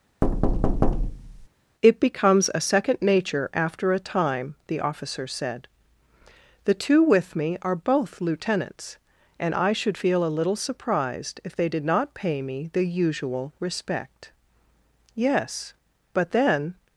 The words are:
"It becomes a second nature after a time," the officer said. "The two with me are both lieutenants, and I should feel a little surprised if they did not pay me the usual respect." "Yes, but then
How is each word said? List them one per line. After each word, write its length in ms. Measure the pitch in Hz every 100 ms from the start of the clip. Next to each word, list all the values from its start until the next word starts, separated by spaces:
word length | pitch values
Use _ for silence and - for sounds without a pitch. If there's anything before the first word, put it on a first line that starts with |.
| _ _ - - - - - - - - - - - - - _ _ _
"It 180 | 226 220
becomes 500 | 254 - 196 190 190
a 80 | 160
second 380 | - 202 202 202
nature 480 | 190 190 185 143 135
after 380 | 165 165 - 190
a 80 | 190
time," 560 | 185 196 156 131 135 151 -
the 140 | 156
officer 480 | 147 151 139 - 131
said. 400 | - 131 120 - _ _ _ _ _ - - _ _
"The 100 | -
two 300 | 196 - 294
with 320 | 320 196 - 165
me 240 | 151 175
are 140 | 185 180
both 440 | - 277 214 -
lieutenants, 760 | 170 156 - 202 135 - - - _ _ _ _
and 160 | 170
I 200 | - 185
should 220 | 220 220
feel 300 | 180 185 180
a 80 | 170
little 240 | 156 165 214
surprised 840 | - 254 - 175 127 - - -
if 100 | 190
they 140 | - 170
did 160 | 160
not 300 | 147 180 285
pay 280 | - 185 143
me 280 | 135 131 160
the 140 | 185 180
usual 680 | 175 165 147 139 127 135 _
respect." 760 | 180 - - 156 123 _ - _ _ _ _ _ _ _ _
"Yes, 600 | - 254 240 120 - - _ _ _ _
but 180 | 190 170
then 460 | 226 277 147 151 185 _